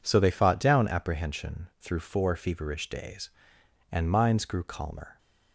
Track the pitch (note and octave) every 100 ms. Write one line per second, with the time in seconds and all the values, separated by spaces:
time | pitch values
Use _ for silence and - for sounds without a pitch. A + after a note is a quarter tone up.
0 | - G#2+ F#2+ - G2 F2+ C#3+ C#3+ A2 F2
1 | - D#2 D#2+ - D#2 D2 E2+ _ - E2+
2 | - G2+ F#2+ E2+ - E2+ D#2 D2 - -
3 | - G2 - _ _ _ _ _ _ -
4 | E2+ G2 A#2 A2 - F#2 - - D#2 D#2
5 | - _ _ _ _